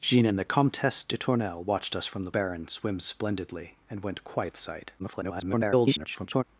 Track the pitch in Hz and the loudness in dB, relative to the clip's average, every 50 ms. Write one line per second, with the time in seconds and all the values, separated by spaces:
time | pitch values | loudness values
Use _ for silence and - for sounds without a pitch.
0 | - - 123 123 113 110 101 95 95 - - 143 139 139 - - - 131 - - | 2 6 6 6 6 6 4 2 0 2 4 4 4 4 2 2 2 2 2 2
1 | - - - - - - 127 117 110 95 85 85 90 98 101 92 - - 107 92 | 0 -2 -6 -2 0 2 2 2 2 -2 -4 -4 0 0 0 0 0 -2 -4 -2
2 | - - - 101 92 92 - 107 98 92 90 82 82 80 - - - 110 98 90 | -4 -4 -4 -6 -6 -2 0 0 0 0 -2 -6 -6 -8 -8 -4 -2 -2 -2 -2
3 | 85 - - _ 113 104 104 92 87 - 90 85 82 - - _ _ _ - 98 | -4 -6 -4 _ -2 -2 -2 -2 -4 -8 -10 -12 -12 -14 -18 _ _ _ -10 -6
4 | 98 101 92 - _ - - 123 101 85 - - - - 82 80 - - - _ | -6 -6 -8 -8 _ -6 -4 -4 -4 -4 -6 -8 -10 -10 -10 -12 -12 -16 -12 _
5 | 95 92 - - 92 95 87 92 90 92 120 117 110 104 113 127 120 113 139 - | -10 -8 -6 -6 -6 -4 -4 -4 -2 0 2 2 4 4 6 6 6 6 4 2
6 | - - - - 98 - - 135 127 _ _ | -2 -8 -8 -8 -8 -2 0 -2 -2 _ _